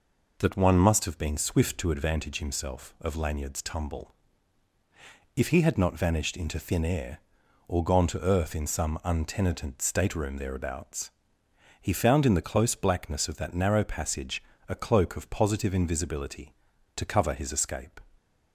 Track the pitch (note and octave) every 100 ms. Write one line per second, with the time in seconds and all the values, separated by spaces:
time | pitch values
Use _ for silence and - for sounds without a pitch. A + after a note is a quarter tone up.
0 | _ _ _ _ G2 - F#2+ F#2 G2 G#2+
1 | - D#2 D#2 D2 - C#3+ B2 - F2 D2
2 | D#2+ D#2+ D2+ - D2+ - C#2+ C2 - _
3 | E2 D2+ D2+ D2 C#2 C2+ - E2 D2 B1+
4 | - _ _ _ _ _ _ _ _ _
5 | - - _ - A#2+ F3 D#3+ A#2+ F2 -
6 | F2 D#2+ D2 - D#2 - - F2+ E2 F2+
7 | B1 C#2 _ _ _ _ - F2 E2 F#2
8 | E2+ - F2+ F#2+ D#2+ D#2+ D2 - D#2+ D#2+
9 | F2+ E2 D#2 - F#2 E2 D2+ C2 - -
10 | F#2+ E2+ C#2+ C#2 C2+ C2 C2+ C2 - -
11 | - _ _ _ _ _ _ _ - F#2
12 | A#2 D3 C3+ F2 - G#2+ A#2 - F#2+ F2
13 | - C#2+ - D#2 - F2 F#2+ G#2+ G2 -
14 | D#2 - C2 - - _ - - - A2+
15 | F2+ E2+ - - G2+ G#2 G#2 F#2 E2+ E2
16 | D#2+ D2+ C#2 - - _ _ _ _ -
17 | F#2 G#2+ D#2 C2+ C#2 D2 - C2 C2+ -
18 | - _ _ _ _